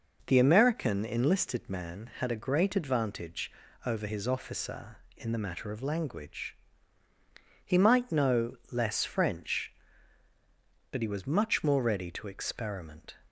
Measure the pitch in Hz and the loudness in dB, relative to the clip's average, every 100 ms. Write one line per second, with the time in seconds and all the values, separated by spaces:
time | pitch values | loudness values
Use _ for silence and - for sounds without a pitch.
0 | _ _ - 127 131 180 247 226 117 98 | _ _ 4 6 8 8 6 2 -2 0
1 | 110 117 131 190 - 117 - 92 85 90 | 0 0 2 2 0 -4 -4 -6 -4 -8
2 | 117 - 123 113 - 143 190 190 143 123 | -12 -6 -4 -2 0 0 2 0 0 0
3 | 110 - 85 - - - - - 123 110 | 0 -4 -10 -8 -12 -14 -20 -6 -2 -2
4 | 104 107 107 127 - - - 90 101 - | -2 -2 -2 -2 -4 -6 -6 -8 -10 -16
5 | - - 113 113 101 87 104 107 135 160 | -20 -8 -4 -2 -2 -6 -8 -6 -4 -2
6 | 156 80 73 - - - _ _ _ _ | -4 -6 -10 -10 -10 -12 _ _ _ _
7 | _ _ _ - _ _ - 180 202 247 | _ _ _ -20 _ _ 2 6 6 6
8 | 240 156 139 120 117 123 - 120 110 - | 2 2 4 2 0 -6 -6 -2 0 0
9 | - - 160 85 - - - _ _ - | -2 0 0 -2 -6 -6 -6 _ _ -20
10 | - _ _ _ _ _ _ _ _ 123 | -20 _ _ _ _ _ _ _ _ -4
11 | 110 101 92 170 226 - 151 139 120 101 | -2 -4 -2 0 0 0 2 2 2 0
12 | 90 - 104 - - - 110 95 80 76 | -4 -8 -10 -8 -8 -6 -6 -6 -8 -14
13 | - - - | -18 -20 -20